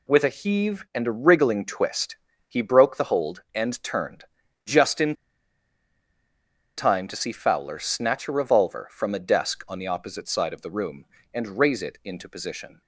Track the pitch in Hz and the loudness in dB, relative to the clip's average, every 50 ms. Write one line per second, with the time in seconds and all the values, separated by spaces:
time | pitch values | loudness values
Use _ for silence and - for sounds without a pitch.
0 | _ - 139 147 - 135 - - - 202 202 202 208 214 202 190 - _ _ 120 | _ 4 4 4 4 2 -2 -4 -4 -2 -2 0 0 -2 -4 -8 -12 _ _ -4
1 | 120 120 110 113 131 165 180 151 151 120 107 101 95 98 - - 98 - - - | -2 -2 -4 4 6 6 8 8 6 2 2 0 -4 -6 -2 -2 -2 -2 -2 -8
2 | - - - _ _ _ _ _ _ _ - 123 113 95 127 127 135 139 - - | -8 -8 -10 _ _ _ _ _ _ _ -4 -4 -2 6 8 8 8 8 4 -6
3 | 143 - 110 90 80 76 92 - _ _ _ 107 110 123 120 - - - - 104 | -2 0 0 0 0 -2 -8 -10 _ _ _ -4 -2 -2 -4 -6 -10 -6 -4 -4
4 | 78 - - - - _ _ _ _ _ _ _ _ 107 127 151 110 - - - | -4 -4 -10 -18 -20 _ _ _ _ _ _ _ _ 2 4 4 4 4 2 -2
5 | 156 151 - _ _ _ _ _ _ _ _ _ _ _ _ _ _ _ _ _ | -2 -2 -2 _ _ _ _ _ _ _ _ _ _ _ _ _ _ _ _ _
6 | _ _ _ _ _ _ _ _ _ _ _ _ _ _ _ - - 123 98 95 | _ _ _ _ _ _ _ _ _ _ _ _ _ _ _ 0 0 2 2 2
7 | 92 98 - - - 117 107 - - 113 90 73 69 71 78 78 - - - - | -2 -8 -8 -8 -8 -8 -8 -2 0 0 0 0 -4 -8 -12 -8 -6 -6 -6 -4
8 | 120 113 127 - - - 139 143 139 117 127 107 95 85 - 113 - - - - | -2 -2 -2 -2 -4 -6 -4 -4 0 4 4 4 4 2 -2 -12 -14 -14 -8 -6
9 | 113 101 101 95 90 92 104 87 - - - - - - 95 92 92 92 90 87 | -4 -4 -4 -6 0 0 0 0 2 -4 -8 -10 -10 -12 -10 -8 -6 -6 -6 -6
10 | - 104 - 101 - - - 95 87 80 - - - 87 85 107 101 82 71 71 | -6 -10 -12 -12 -8 -6 -4 -4 -2 -4 -6 -10 -12 -8 -6 -6 -6 -6 -8 -14
11 | 82 _ _ _ _ _ - 120 117 104 95 107 143 147 135 98 90 71 - _ | -20 _ _ _ _ _ -8 -8 -8 -6 -2 0 0 0 0 -2 -8 -10 -12 _
12 | _ 101 92 87 - - - 87 87 90 80 - - 71 78 82 _ | _ -12 -12 -12 -14 -16 -14 -10 -10 -10 -10 -10 -16 -18 -20 _ _